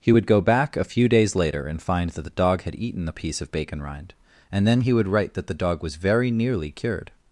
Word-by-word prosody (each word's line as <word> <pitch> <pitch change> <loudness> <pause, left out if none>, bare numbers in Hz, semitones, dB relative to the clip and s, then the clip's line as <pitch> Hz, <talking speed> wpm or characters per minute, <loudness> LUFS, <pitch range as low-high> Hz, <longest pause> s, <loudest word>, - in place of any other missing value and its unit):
He 115 - +5
would 115 0 +6
go 105 -2 +6
back 125 - +2
a - - -1
few 120 0 +2
days 110 -5 +4
later 75 -5 -1
and 80 +2 -7
find 90 -2 -2
that - - -9
the - - -12
dog 90 -1 +1
had - - -8
eaten 110 -5 -6
the 80 - -5
piece 80 -1 -6
of - - -11
bacon 75 -1 -6
rind, 70 0 -12 0.4
and 100 +1 +1
then 120 +3 +5
he 125 0 +1
would 110 -5 +3
write 105 0 0
that - - -7
the - - -4
dog 85 -3 -2
was 80 -3 -7
very 105 +8 +2
nearly 115 -9 -1
cured. - - -6
95 Hz, 260 wpm, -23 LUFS, 80-115 Hz, 0.4 s, would